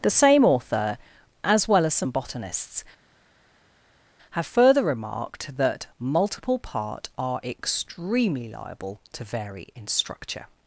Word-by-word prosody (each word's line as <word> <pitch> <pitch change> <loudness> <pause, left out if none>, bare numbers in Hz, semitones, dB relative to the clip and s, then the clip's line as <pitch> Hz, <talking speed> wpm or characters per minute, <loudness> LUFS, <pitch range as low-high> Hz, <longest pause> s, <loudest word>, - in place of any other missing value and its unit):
The - - +2
same 280 -1 +10
author 110 - +1 0.5
as 210 +1 +4
well 190 -6 +5
as 155 - +1
some 130 - +2
botanists, 120 -8 -3 1.5
have 170 -2 -4
further 260 - +5
remarked 120 - -6
that 135 - -1
multiple 190 - -1
part 105 - -8
are 130 0 -4
extremely 170 - -2
liable 100 -2 -12
to - - -10
vary 105 -3 -9
in 110 -4 -17
structure. - - -3
130 Hz, 120 wpm, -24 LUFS, -, 1.5 s, same